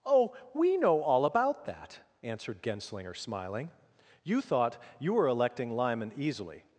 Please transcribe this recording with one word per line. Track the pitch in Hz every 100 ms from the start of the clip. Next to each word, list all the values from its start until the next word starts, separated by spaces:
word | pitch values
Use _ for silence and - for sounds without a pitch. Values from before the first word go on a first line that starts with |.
"Oh, | - 277 233 - -
we | 302 349 381
know | 233 156
all | 156 127
about | 143 226 262 294 -
that," | 82 76 - _ _
answered | 120 113 - 101
Genslinger, | 117 104 - 101 92
smiling. | 90 - 101 92 104 165 _ _ _ _ _
"You | 156 247
thought | - 135 120 - - -
you | 151
were | 226 147
electing | 120 120 - 120
Lyman | 117 123 117 110 110
easily. | 151 110 87 76 _